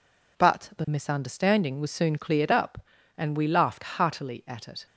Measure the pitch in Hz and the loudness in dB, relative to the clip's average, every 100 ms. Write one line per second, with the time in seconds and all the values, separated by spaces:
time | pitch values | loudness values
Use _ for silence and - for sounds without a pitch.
0 | _ _ _ _ 175 - - - 156 147 | _ _ _ _ 4 4 -10 -8 -4 -4
1 | - 143 127 - 190 214 151 135 147 - | -2 -4 -4 0 2 2 2 -4 -6 0
2 | 165 151 - 151 151 240 - - - _ | 0 0 0 0 4 2 2 -10 -20 _
3 | _ - 156 147 151 175 139 - - - | _ -6 -4 0 2 2 2 -2 -12 -2
4 | 170 - 139 120 - 117 - - - | -2 -2 -10 -10 -12 -14 -12 -18 -18